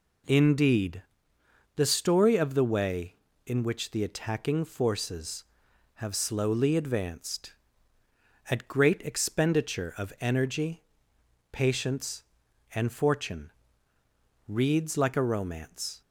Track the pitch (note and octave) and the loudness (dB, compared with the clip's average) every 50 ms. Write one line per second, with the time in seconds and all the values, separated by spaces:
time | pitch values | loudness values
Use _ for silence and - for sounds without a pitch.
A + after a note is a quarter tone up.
0 | _ _ _ _ _ - C3+ C#3+ D3 D3 D3 C3+ D3 C#3 B2 G#2+ F#2+ F2 F2 F#2 | _ _ _ _ _ 2 4 6 6 6 4 4 4 4 4 4 2 -2 -6 -12
1 | - _ _ _ _ _ _ _ _ _ _ _ _ _ _ - D3 C3+ - - | -18 _ _ _ _ _ _ _ _ _ _ _ _ _ _ -2 0 0 0 0
2 | - F3+ F3 F3+ G3+ A3+ A#3 F3+ D#3 C#3 C3+ C#3 C3 A#2 A2 G#2 G2+ F#2+ F#2 F2+ | 2 4 4 6 6 6 6 4 0 0 2 2 2 2 2 0 0 0 -2 -4
3 | E2+ F2+ _ _ _ _ _ _ _ - B2 B2 A#2 A#2 A2+ - - - - A2 | -6 -8 _ _ _ _ _ _ _ -4 -2 -2 0 -2 -4 -4 -8 -6 -2 -2
4 | G#2 F#2+ _ - - - A2 G#2+ - D3 C#3+ D#3+ D#3+ - - - C3 A#2 G#2 - | -2 -2 _ -8 -6 -6 -6 -4 -2 -2 -2 -2 -4 -6 -4 0 0 0 0 0
5 | - - F#2+ E2 D#2 - - - - _ _ _ _ _ _ _ _ _ _ - | -4 -8 -8 -10 -10 -10 -12 -12 -14 _ _ _ _ _ _ _ _ _ _ -10
6 | A2+ G#2+ G2 - - - A#2 G#2 G#2 G#2+ A2 A#2 C3+ C#3+ D#3 E3 D3+ C#3 B2 G#2+ | -8 -6 -4 -4 -4 -2 -2 0 0 0 2 2 2 2 2 0 0 -2 -2 -2
7 | F#2+ F2 E2 - - - - - - - - _ _ _ _ _ _ _ _ _ | -2 -4 -8 -12 -10 -10 -10 -10 -12 -20 -20 _ _ _ _ _ _ _ _ _
8 | _ _ _ _ _ _ _ _ _ - B2+ A2+ - _ - C3+ C#3 D3 F#3+ - | _ _ _ _ _ _ _ _ _ -6 -4 -4 -4 _ 2 4 6 6 4 2
9 | - D3 - - - - _ - D#3 E3 E3 D#3 D3 - - - F2+ E2 - - | -4 -8 -4 -4 -4 -2 _ 0 2 4 2 2 0 0 -6 -6 -6 -6 -6 -8
10 | G2+ G2 - _ B2 A#2+ B2+ C3 C3 C3+ B2+ D3+ D#3 D#3+ E3 - _ _ _ _ | -8 -8 -8 _ -2 0 2 2 0 0 -2 -4 -6 -6 -6 -12 _ _ _ _
11 | _ _ _ _ _ _ _ _ _ _ - - C3 C3 B2+ - - C3 C3+ - | _ _ _ _ _ _ _ _ _ _ -4 0 0 2 2 0 -2 -4 -4 -4
12 | - - - - _ _ _ _ _ _ _ _ _ _ - A2 A#2 A#2 - - | -6 -10 -12 -12 _ _ _ _ _ _ _ _ _ _ -4 -2 -2 -2 0 0
13 | D3 D3 D3 C#3 - - F2 D#2 D2 D2 _ _ _ _ _ _ _ _ _ _ | 2 2 2 0 -4 -10 -10 -10 -12 -16 _ _ _ _ _ _ _ _ _ _
14 | _ _ _ _ _ _ _ _ _ - G#2 A#2 B2+ C#3 D3+ D#3+ D#3+ D#3 - D3 | _ _ _ _ _ _ _ _ _ -6 -2 0 2 2 2 0 0 -2 0 0
15 | C#3 C3 B2+ C#3+ C3 A#2+ A2+ G#2 F#2+ F2+ E2 D#2+ D#2 - _ - - - - - | 0 2 2 0 0 0 0 -2 -2 -6 -8 -10 -12 -16 _ -12 -10 -10 -10 -14
16 | _ _ | _ _